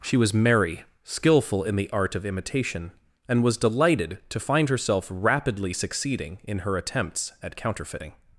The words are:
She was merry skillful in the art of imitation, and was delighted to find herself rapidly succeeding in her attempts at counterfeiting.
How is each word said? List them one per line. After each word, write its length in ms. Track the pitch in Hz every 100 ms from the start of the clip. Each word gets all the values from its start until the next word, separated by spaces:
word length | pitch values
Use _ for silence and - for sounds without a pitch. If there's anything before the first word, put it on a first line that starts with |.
She 160 | - 131
was 160 | 110
merry 520 | 107 117 113 87 73 - _
skillful 600 | - - 160 156 - 98
in 120 | 107
the 140 | 98 101
art 240 | 107 95
of 100 | 95
imitation, 680 | 101 95 - 135 123 - 85 - _ _ -
and 160 | 120
was 140 | 120 113
delighted 640 | 117 117 170 135 80 92 _
to 100 | 113
find 300 | - 147 147
herself 380 | 127 - 98 -
rapidly 640 | 92 110 139 139 101 95
succeeding 680 | 87 95 - 139 117 76 92
in 160 | - 101
her 160 | 101 92
attempts 560 | - 131 90 - - -
at 140 | 90 -
counterfeiting. 580 | 113 - 76 - 78 - _